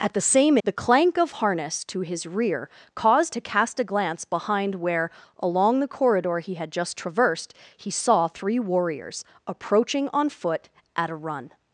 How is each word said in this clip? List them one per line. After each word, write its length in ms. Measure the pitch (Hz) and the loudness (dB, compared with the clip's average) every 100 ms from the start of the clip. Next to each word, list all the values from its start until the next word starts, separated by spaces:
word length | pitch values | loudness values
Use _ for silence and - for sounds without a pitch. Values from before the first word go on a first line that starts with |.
At 140 | 208 | -2
the 60 | 202 | -2
same 360 | - 262 302 269 | 2 4 6 4
the 80 | - | 2
clank 460 | - - 247 349 339 | -4 2 4 4 2
of 260 | 339 - | -2 0
harness 400 | 214 170 151 - | 0 0 -4 -8
to 140 | - 185 | -8 -6
his 260 | 165 170 | -6 -6
rear 440 | 165 190 233 143 131 - - | -6 -2 0 -2 -6 -16 -18
caused 400 | - 220 262 339 | 0 4 4 2
to 100 | 233 | -4
cast 400 | - 208 233 - | -2 0 0 -2
a 40 | |
glance 400 | 202 202 180 170 | -2 0 -2 -4
behind 520 | - 170 185 202 202 190 | -4 -4 0 0 0 -2
where, 340 | 175 170 165 - - - | -2 0 -2 -8 -20 -4
along 400 | 180 180 202 262 | -2 2 4 2
the 80 | 277 | -2
corridor 500 | - 254 196 175 170 | 2 2 4 0 -4
he 160 | 170 | -4
had 160 | 165 160 | -8 -6
just 260 | 170 175 - | -4 -4 -6
traversed, 560 | 175 165 240 165 - - - _ | -6 2 2 0 -8 -18 -20 _
he 140 | 208 | -8
saw 380 | - - 202 165 | -4 2 4 2
three 320 | - 196 240 | -2 -2 -2
warriors 640 | 202 180 175 143 87 - - _ - | 0 0 0 -4 -10 -14 -16 _ -12
approaching 600 | - - 208 240 277 277 | -10 2 2 4 -2 -2
on 160 | 285 294 | 0 -2
foot 380 | - 175 160 - _ _ - | -2 -4 -4 -8 _ _ -4
at 140 | 165 | -4
a 60 | 160 | -6
run. 360 | 156 147 120 _ _ | -8 -8 -10 _ _